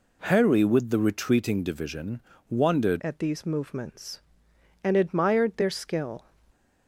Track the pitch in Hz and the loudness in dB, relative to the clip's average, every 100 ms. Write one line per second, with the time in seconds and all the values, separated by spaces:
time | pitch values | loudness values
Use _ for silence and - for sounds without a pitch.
0 | _ _ - 196 233 113 104 123 120 113 | _ _ 2 4 6 4 6 4 2 2
1 | 107 104 - 120 113 98 90 78 78 78 | 2 0 2 2 2 -2 -2 -4 -8 -6
2 | 87 120 _ - _ 117 151 160 107 87 | -8 -10 _ -20 _ 0 0 2 0 0
3 | 165 147 156 151 165 156 139 131 117 - | -4 -6 -6 -4 -6 -6 -6 -10 -12 -14
4 | - - _ _ _ _ _ _ 196 190 | -18 -18 _ _ _ _ _ _ 0 2
5 | 180 175 180 226 226 - 190 - - 165 | 2 0 2 2 0 0 -4 -4 -6 -6
6 | 135 110 _ _ _ _ _ _ | -6 -10 _ _ _ _ _ _